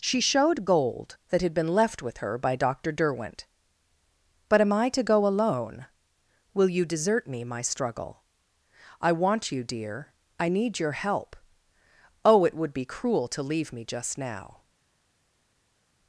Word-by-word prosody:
She 255 Hz, -, +2 dB
showed 275 Hz, -, +4 dB
gold 175 Hz, -8 st, 0 dB
that 180 Hz, -1 st, +1 dB
had 175 Hz, -3 st, -1 dB
been 165 Hz, -2 st, 0 dB
left 220 Hz, 0 st, +2 dB
with 120 Hz, -3 st, -8 dB
her -, -, -5 dB
by 130 Hz, +1 st, 0 dB
Doctor 135 Hz, +6 st, -1 dB
Derwent. 150 Hz, -8 st, -3 dB, 1.0 s
"But 210 Hz, 0 st, +6 dB
am 205 Hz, -1 st, +4 dB
I 220 Hz, +4 st, +3 dB
to 260 Hz, 0 st, 0 dB
go 210 Hz, -2 st, +4 dB
alone? 195 Hz, -, -1 dB, 0.7 s
Will 195 Hz, -1 st, +4 dB
you 180 Hz, 0 st, 0 dB
desert 170 Hz, +8 st, -1 dB
me 120 Hz, -3 st, -8 dB
my 120 Hz, 0 st, -8 dB
struggle? 120 Hz, -1 st, -4 dB, 0.8 s
I 170 Hz, -, +4 dB
want 190 Hz, +5 st, +1 dB
you, 130 Hz, -2 st, -3 dB
dear; 115 Hz, +2 st, -9 dB, 0.2 s
I 170 Hz, 0 st, 0 dB
need 200 Hz, +4 st, 0 dB
your 155 Hz, -4 st, -1 dB
help. 200 Hz, +8 st, -3 dB, 0.9 s
Oh, 215 Hz, -4 st, +9 dB
it -, -, +2 dB
would 160 Hz, -1 st, -4 dB
be 130 Hz, -, -4 dB
cruel 225 Hz, -, -2 dB
to 145 Hz, -, -5 dB
leave 155 Hz, +1 st, -3 dB
me 115 Hz, -2 st, -12 dB
just 120 Hz, +3 st, -5 dB
now! 120 Hz, -8 st, -10 dB
165 Hz, 155 wpm, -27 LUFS, 130-205 Hz, 1.0 s, Oh